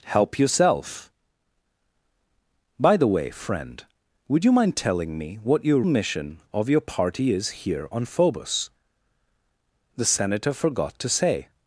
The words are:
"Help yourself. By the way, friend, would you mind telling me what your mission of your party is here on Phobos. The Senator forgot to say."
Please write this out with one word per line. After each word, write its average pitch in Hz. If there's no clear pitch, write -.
"Help -
yourself. 135
By 175
the 147
way, 82
friend, 65
would 165
you 247
mind 233
telling 85
me 80
what 139
your 147
mission 85
of 107
your 151
party 113
is 92
here 76
on 117
Phobos. -
The 117
Senator 104
forgot 113
to 131
say." 123